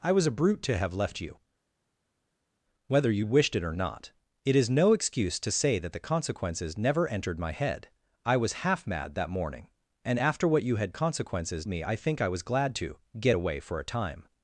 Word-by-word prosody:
"I 180 - +4
was 190 -3 +5
a 155 - +3
brute 190 +7 +2
to 130 -8 0
have 95 -1 -2
left 95 -3 -2
you, - - -10 1.5
whether 135 -3 +4
you 105 0 0
wished 145 +6 +5
it 85 - -1
or 80 -1 -4
not. 90 -1 -5 0.3
It 135 0 +3
is 130 -3 +5
no 180 +11 +7
excuse 115 - +1
to - - -3
say - - +3
that - - -7
the - - -8
consequences 95 - -3
never 145 +9 +2
entered 95 -5 -4
my 80 -2 -4
head, 75 - -3 0.4
I 125 +2 +4
was 115 +4 -1
half 185 -4 +1
mad 75 -8 -5
that 90 -3 -2
morning; 90 -7 -6 0.3
and 125 -1 0
after 155 +5 +3
what 155 -2 +4
you 120 -1 0
had 100 -4 -3
consequences 90 - -3
me, 85 -4 -4
I 110 +5 -1
think 155 +8 -2
I - - +3
was 90 -1 -4
glad 130 +1 0
to - - -5 0.2
get 120 +1 +4
away 90 -3 -2
for - - -6
a - - -8
time." - - -5
115 Hz, 210 wpm, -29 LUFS, 90-145 Hz, 1.5 s, no